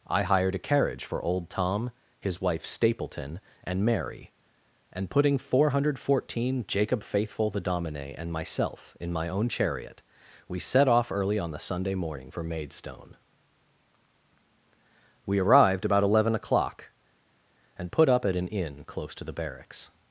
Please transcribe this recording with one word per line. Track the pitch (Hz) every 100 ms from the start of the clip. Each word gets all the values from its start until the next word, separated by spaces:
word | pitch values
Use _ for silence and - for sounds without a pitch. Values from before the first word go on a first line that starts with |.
| -
I | 90
hired | 92 95 92
a | 90
carriage | - 143 85 64
for | - 76
old | 80 90 85
Tom, | - 92 101 123 - _ _
his | 98 87
wife, | 92 82
Stapleton, | - - 117 117 87 - 71 82 _ _
and | - 92
Mary, | 107 107 62 55 - _ _ _ _ _ _
and | 92 95
putting | 139 143 139
four | - 131 151
hundred | 135 147 139
fourteen | - 139 - 117 123 131 110
Jacob | 98 104 113
Faithful | - 101 107 - 107
the | 101
Domine | 87 90 85 73 69
and | 67 85
myself | 80 80 - 104 - - -
in | 87
my | 85 82
own | 95 120
chariot, | - 92 67 58 - _ _ - - -
we | 90
set | - 131 139
off | 120 117
early | 98 98 104
on | 85
the | 76
Sunday | - 92 92
morning | 95 82 71 65
for | -
Maidstone. | 82 82 76 - 67 64 - - _ _ _ _ _ _ _ _ _ _ _ _ _ _ _ _ _ _ _ _
We | - 98
arrived | 95 135 104 95
about | 98 101
eleven | 98 107 107
o'clock, | 110 - 117 67 - - _ _ _ _ _ _ _ _ -
and | 90
put | - 143
up | 127
at | 101 90
an | 90
inn | 104 80 71
close | 76 - 76
to | -
the | 78
barracks. | 78 80 65 - - - _ _